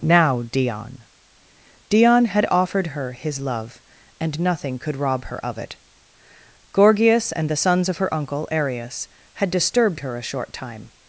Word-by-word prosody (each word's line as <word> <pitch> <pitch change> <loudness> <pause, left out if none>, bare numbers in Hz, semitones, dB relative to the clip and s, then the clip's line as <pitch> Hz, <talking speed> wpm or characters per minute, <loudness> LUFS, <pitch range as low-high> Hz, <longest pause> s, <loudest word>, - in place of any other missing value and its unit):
Now 160 -7 +5
Dion 125 -1 -3 0.9
Dion 235 +3 +6
had 210 -1 +1
offered 185 0 +1
her 140 -4 -6
his 140 +3 -6
love, 120 -4 -7 0.4
and 160 -1 -4
nothing 155 -8 -2
could 150 +1 -6
rob 130 -2 -2
her - - -10
of - - -6
it. - - -10 1.0
Gorgias 220 +3 +5
and 160 -2 -3
the 155 - -1
sons 180 +4 +2
of 185 -3 -3
her 190 - -1
uncle 150 -1 -4
Arius 125 -6 -3 0.2
had 200 -2 -2
disturbed 185 0 +2
her 130 -4 -7
a 120 - -8
short 125 +1 -6
time. 115 -4 -12
155 Hz, 155 wpm, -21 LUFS, 130-185 Hz, 1.0 s, Dion